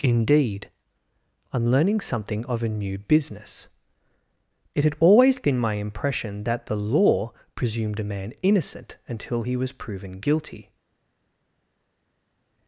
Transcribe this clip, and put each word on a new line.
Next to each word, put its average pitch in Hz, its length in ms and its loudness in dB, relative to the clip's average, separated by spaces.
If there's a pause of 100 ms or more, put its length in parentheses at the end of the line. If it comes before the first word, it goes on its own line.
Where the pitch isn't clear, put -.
Indeed? 120 640 2 (840)
on 120 160 2
learning 175 300 2
something 110 460 -4
of 117 180 -4
a 117 60 -2
new 101 280 -4
business. - 680 -2 (1040)
It 147 120 0
had 151 160 2
always 240 400 6
been 131 180 0
my 110 180 0
impression 104 680 -4
that 120 240 -4
the 107 80 -2
law 110 560 2 (240)
presumed 107 440 -2
a 107 40 -4
man 101 300 -6 (100)
innocent - 540 0 (100)
until 120 360 -4
he 123 140 -2
was 127 160 -2
proven 95 480 -10
guilty." 143 520 -2 (2000)